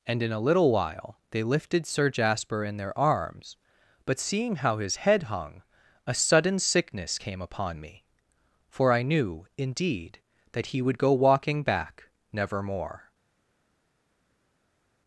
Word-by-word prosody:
And 120 0 -1
in 115 - -1
a 110 - -3
little 165 +7 +5
while 105 -4 -3
they 110 -1 -2
lifted 155 +7 0
Sir 145 -2 +1
Jasper 110 -3 0
in 105 0 -6
their 100 -1 -8
arms, - - 0 0.5
but 130 0 -1
seeing 215 0 -1
how 125 -6 0
his 100 -4 -2
head 205 -2 +3
hung, 100 - -8 0.4
a 125 - -2
sudden 180 +7 +5
sickness 175 - +1
came 95 -3 -9
upon 85 -2 -7
me, 75 -5 -18 0.6
for 130 -2 +3
I 120 0 +2
knew, 115 - -1
indeed, 130 - -4 0.3
that - - -4
he 135 - -3
would 130 0 0
go 140 0 +4
walking 135 +3 +4
back - - -2 0.3
nevermore. 100 -2 -5
125 Hz, 140 wpm, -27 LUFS, 100-150 Hz, 0.6 s, little